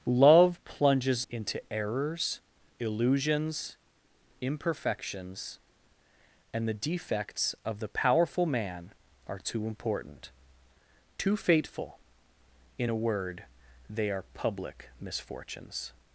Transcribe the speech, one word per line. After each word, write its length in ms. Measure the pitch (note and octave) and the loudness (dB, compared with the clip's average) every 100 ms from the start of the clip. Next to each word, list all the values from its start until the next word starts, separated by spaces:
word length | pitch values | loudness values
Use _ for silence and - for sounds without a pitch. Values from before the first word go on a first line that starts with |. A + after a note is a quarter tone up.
| - | 0
Love 520 | B2 C#3 E3 F3+ F3 | 8 10 10 8 2
plunges 600 | - - C#3+ C3+ B2+ B2 - | -14 2 4 4 2 -2 -2
into 320 | A#2 G#2+ - - | -6 -6 -8 -6
errors, 680 | G#2+ G#2 B2 D3 E3 - - _ _ _ _ | -4 -2 -2 -4 -4 -6 -6 _ _ _ _
illusions, 960 | A2+ G#2+ A#2+ C#3 C#3+ D3+ D#3 D#3 - - _ _ _ _ _ _ | -4 2 4 4 2 0 0 -4 -8 -14 _ _ _ _ _ _
imperfections, 1160 | B2+ D3 F3 D#3 B2 G#2 - G2 F#2 F#2+ - - _ _ _ _ _ _ _ _ _ | -4 -2 -4 -2 -2 -4 -6 -8 -8 -10 -12 -14 _ _ _ _ _ _ _ _ _
and 120 | A#2 A2+ | -4 -2
the 60 | |
defects 800 | A2 D3+ F3 - G#2 G#2 - - - | -2 -4 -4 -2 -4 -4 -4 -4 -4
of 160 | A2+ G#2+ | -8 -6
the 100 | G#2+ | -6
powerful 580 | - B2 C#3 E3+ - F3 | 0 2 4 2 0 0
man 480 | B2+ G2 F2+ F2+ - _ _ - | 0 -2 -6 -12 -20 _ _ -10
are 100 | G2 | -8
too 280 | - A2+ A2 | -4 -4 -4
important, 640 | G#2+ A#2 G2+ C#2 C2+ - - - - _ _ _ _ _ - | -4 -4 -4 -6 -16 -20 -20 -20 -20 _ _ _ _ _ -4
too 180 | G3 G#3 | 0 0
fateful, 600 | - D#3+ - - - - _ _ _ _ - - - - | 4 2 2 -10 -10 -12 _ _ _ _ -20 -20 -20 -4
in 100 | A#2+ | -2
a 80 | |
word, 480 | A2+ A2+ G#2 F#2 F2+ - - - - - | 0 0 -2 -4 -8 -16 -20 -20 -20 -10
they 200 | A2 G#2 | -2 -2
are 140 | G2 - | -2 -8
public 580 | - B2 G2 F2+ - - - | -2 -2 -2 -8 -10 -20 -12
misfortunes. 920 | G2 - - C2 - - - - - - _ | -8 -8 -8 -12 -10 -14 -12 -12 -12 -16 _